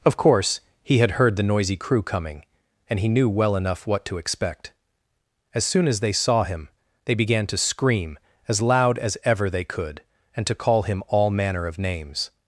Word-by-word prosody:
Of - - +4
course, - - +4 0.2
he 135 - +3
had 120 0 +4
heard 125 -6 +3
the 105 - -1
noisy 100 -1 +1
crew 120 +4 0
coming, 80 -6 -7 0.5
and 115 - -1
he 110 - 0
knew 120 +2 +3
well 105 0 +1
enough 95 -2 -3
what - - -1
to - - -6
expect. - - -5 0.8
As - - 0
soon 180 -4 +3
as 120 -7 +1
they 110 -1 0
saw 115 +4 +3
him, 85 -6 -9 0.4
they 120 - +1
began 115 -1 +1
to 100 - -5
scream 95 - +1 0.3
as 115 -2 +1
loud 125 +1 +4
as 110 -4 -3
ever 105 -5 +1
they 90 -1 -3
could - - -8 0.3
and - - -5
to - - 0
call 115 -2 +2
him 100 -1 -4
all 105 0 +2
manner 95 -4 -2
of 80 - -9
names. 85 -6 -5
105 Hz, 195 wpm, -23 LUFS, 95-115 Hz, 0.8 s, Of